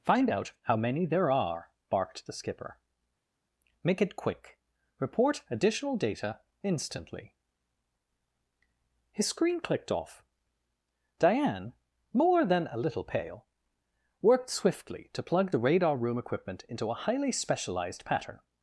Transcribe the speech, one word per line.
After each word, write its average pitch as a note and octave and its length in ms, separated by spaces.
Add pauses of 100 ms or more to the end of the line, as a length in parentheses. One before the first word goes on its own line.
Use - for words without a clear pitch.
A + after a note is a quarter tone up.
"Find A#3+ 260
out G2 240 (100)
how A#2+ 120
many B2 300
there E3 240
are!" F2 420 (200)
barked - 340
the - 80
skipper. - 460 (1040)
"Make F3+ 180
it - 160
quick! - 420 (400)
Report B3+ 500
additional A3 460
data G#2+ 460 (200)
instantly!" - 760 (1800)
His - 180
screen E4+ 320
clicked - 300
off. - 340 (920)
Diane, D#3+ 520 (400)
more E4+ 320
than F3 240
a B2 100
little - 280
pale, E2+ 400 (760)
worked B3 280
swiftly - 640
to B2 100
plug F3+ 300
the C3 60
radar D3+ 380
room A#2+ 220
equipment G2+ 500
into A2+ 220
a A#2 100
highly C4+ 300
specialized F2+ 760
pattern. - 360 (240)